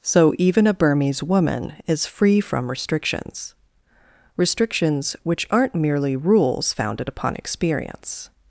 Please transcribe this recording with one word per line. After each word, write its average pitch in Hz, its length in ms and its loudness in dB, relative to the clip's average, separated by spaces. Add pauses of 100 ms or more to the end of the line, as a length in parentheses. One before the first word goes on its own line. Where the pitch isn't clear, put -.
So 160 360 4
even 180 280 4
a 214 80 4
Burmese 143 480 2
woman 156 520 0 (140)
is 156 180 0
free 202 360 2
from 123 280 -4
restrictions - 840 -6 (840)
restrictions 170 840 0
which 165 300 -2
aren't 254 240 0
merely 147 400 0
rules 156 580 2
founded 107 340 -4
upon - 280 -6
experience. - 960 -6 (180)